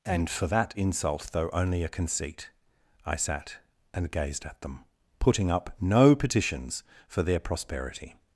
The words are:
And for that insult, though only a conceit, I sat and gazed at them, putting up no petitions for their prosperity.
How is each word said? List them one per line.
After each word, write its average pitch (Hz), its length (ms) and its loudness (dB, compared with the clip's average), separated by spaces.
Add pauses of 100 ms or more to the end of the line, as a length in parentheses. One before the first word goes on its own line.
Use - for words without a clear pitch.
And 85 240 0
for - 180 -4
that 107 280 0
insult, 87 560 -2
though 82 220 0
only 90 300 0
a 82 60 -2
conceit, - 600 -6 (560)
I 80 100 -2
sat - 420 -6 (360)
and 90 160 -2
gazed 71 360 -4
at - 160 -14
them, 69 240 -12 (340)
putting 101 320 4
up - 280 -2
no 120 360 8
petitions 90 680 -2 (240)
for - 140 -2
their 87 180 2
prosperity. - 760 -6 (200)